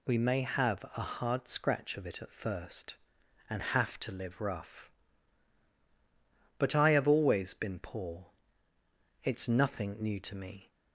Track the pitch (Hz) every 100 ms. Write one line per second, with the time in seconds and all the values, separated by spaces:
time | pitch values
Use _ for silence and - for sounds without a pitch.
0 | - 117 120 131 127 - 123 98 - -
1 | 92 - 120 127 - - - 113 - -
2 | 90 - - - 113 92 85 - - -
3 | _ _ _ _ _ 107 - 131 113 -
4 | - 95 92 - 104 87 - - - _
5 | _ _ _ _ _ _ _ _ _ _
6 | _ _ _ _ _ _ 135 151 151 147
7 | 139 151 147 101 95 - 107 92 - 113
8 | 90 82 90 _ _ _ _ _ _ _
9 | _ _ - 117 - 120 139 - 101 104
10 | 110 101 - 98 95 98 - _ _